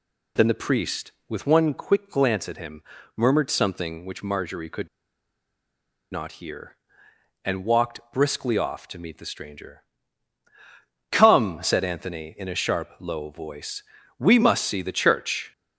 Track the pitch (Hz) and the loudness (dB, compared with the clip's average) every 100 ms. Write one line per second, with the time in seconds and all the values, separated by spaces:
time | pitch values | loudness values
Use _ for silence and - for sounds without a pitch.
0 | _ _ _ - 113 113 - 127 85 - | _ _ _ 2 4 2 0 0 0 -6
1 | - _ _ 110 143 160 160 135 - 202 | -12 _ _ -6 4 4 4 -2 0 0
2 | _ 139 131 107 - 82 85 76 - - | _ 2 2 2 -4 -10 -12 -14 -20 -20
3 | - - 120 147 143 - 104 92 85 82 | -16 2 4 4 0 0 0 0 -6 -6
4 | 92 95 101 98 87 90 82 - 87 _ | -10 -8 -4 -4 -4 -8 -8 -8 -10 _
5 | _ _ _ _ _ _ _ _ _ _ | _ _ _ _ _ _ _ _ _ _
6 | _ 87 78 - 82 73 - _ _ _ | _ -8 -8 -10 -12 -12 -14 _ _ _
7 | - _ _ _ 98 95 95 117 117 - | -20 _ _ _ -4 -4 2 2 2 -6
8 | _ 131 135 - 127 104 73 73 - 87 | _ 0 0 2 0 0 0 -6 -12 -12
9 | 85 78 - - 73 76 73 71 _ _ | -12 -10 -14 -12 -14 -14 -18 -20 _ _
10 | _ _ _ _ _ _ - - _ _ | _ _ _ _ _ _ -20 -20 _ _
11 | _ - 220 165 104 80 90 98 90 85 | _ 6 8 8 4 -4 0 0 0 -4
12 | 92 85 78 101 95 87 - 90 80 - | -6 -8 -10 -10 -6 -4 -2 -2 -4 -10
13 | 87 82 76 76 78 73 - - _ - | -6 -6 -6 -10 -10 -10 -12 -12 _ -20
14 | _ _ 127 240 220 98 - 98 90 - | _ _ 4 6 6 2 -2 -4 -4 0
15 | 170 85 - - - _ _ | 2 0 -2 -6 -8 _ _